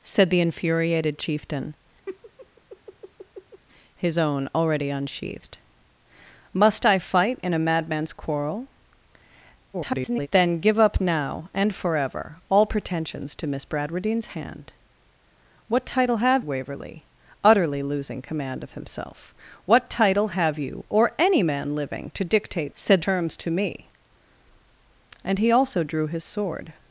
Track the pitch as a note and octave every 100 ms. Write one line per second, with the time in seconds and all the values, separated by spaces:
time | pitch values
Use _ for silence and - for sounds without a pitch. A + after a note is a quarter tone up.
0 | - - F3+ F3 E3+ - E3 E3 E3 E3
1 | D#3 D3 - D3+ - D3 C#3+ - _ _
2 | - F#4+ G#4 - - _ _ - - _
3 | - _ - - _ - _ - _ _
4 | F3 D#3+ D#3 C#3 C3+ D#3 E3 D3+ C#3 C#3
5 | C#3 - - - - - _ _ _ _
6 | _ - - - _ F#3 G#3 - A#3 F#3+
7 | - F3+ G#3 B3+ F3+ E3 D#3+ E3 D#3+ D#3
8 | D#3 - - D3 D3 G3+ C4+ _ _ _
9 | _ _ _ - - _ _ F#3+ D#3 B3
10 | B2+ A#3+ C#3+ F#3+ F3 E3+ G3 G#3+ G#3+ -
11 | F#3 E3 C#3 D3+ E3 G3 G#3 F#3+ F3+ D#3
12 | C3+ - - D#3 _ G3 G#3+ G#3+ - F3
13 | D#3+ - D#3 - D3 C#3 - D3 D3+ E3+
14 | G#3+ A3+ A3 E3 - - C#3+ _ _ _
15 | _ _ _ _ _ _ _ A#3+ - C4
16 | B3 A3+ B3 C4 D3+ C3+ C3+ C#3 D#2 -
17 | _ _ _ - G#3 G#3+ E3 C#3+ C#3 C#3+
18 | C#3 A#2+ - D#3 C3+ B2+ C3+ - - -
19 | - - - - - - - A#3+ - -
20 | G#3 F#3+ G#3 F3 E3 D3+ C#3 - - G#3
21 | A3+ - F#4 E4+ E3+ C#3+ C#3+ D3 C#3+ -
22 | - - F3+ G#3+ - F3+ D3+ - - F#3+
23 | E3+ F3+ E3 - F3 E3 G3 - - _
24 | _ _ _ _ _ _ _ _ _ _
25 | _ - F3+ F#3+ A3+ A#3 C4+ F3+ D#3 D#3
26 | D#3 E3 - - G3 - D#3+ - _